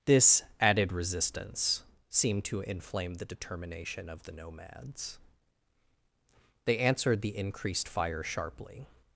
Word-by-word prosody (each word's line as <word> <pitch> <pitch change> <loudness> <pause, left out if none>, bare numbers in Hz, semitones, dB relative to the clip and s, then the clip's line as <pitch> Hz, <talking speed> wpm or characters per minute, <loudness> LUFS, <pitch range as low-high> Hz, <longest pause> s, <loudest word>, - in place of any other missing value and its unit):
This 135 -3 +10 0.2
added 105 -3 +4
resistance 90 -1 -1 0.3
seemed 100 -1 +2
to 100 0 -5
inflame 90 -1 -8
the - - -10
determination 85 -1 -10
of 80 0 -15
the - - -15
nomads. 80 -1 -13 1.5
They 115 -1 +1
answered 125 -3 +2
the 105 -2 -6
increased 100 -1 -4
fire 80 -1 -4
sharply. - - -9
95 Hz, 110 wpm, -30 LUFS, 85-105 Hz, 1.5 s, This